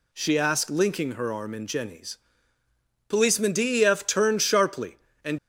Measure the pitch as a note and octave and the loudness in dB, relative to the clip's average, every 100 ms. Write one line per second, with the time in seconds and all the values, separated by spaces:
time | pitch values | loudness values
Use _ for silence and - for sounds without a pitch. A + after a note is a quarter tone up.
0 | _ - - D3+ D3+ D3+ - D3 G3+ F#3 | _ -8 0 2 2 0 -2 0 0 0
1 | C#3+ A#2 A#2+ G#2+ G#2+ A2 G#2+ C#3+ A2 E2 | -6 -4 -6 -6 -8 -10 -6 -6 -6 -12
2 | - - _ _ _ _ _ _ _ _ | -16 -16 _ _ _ _ _ _ _ _
3 | _ G#3 A#3 - G#3 F3+ B3 A#3+ G#3+ G3 | _ 2 2 2 0 0 0 4 4 4
4 | - F#3+ G#3+ G#3+ - G#3 G3 - G2 - | 0 2 2 2 2 2 2 -2 -10 -12
5 | _ _ D3+ D3+ | _ _ -8 -6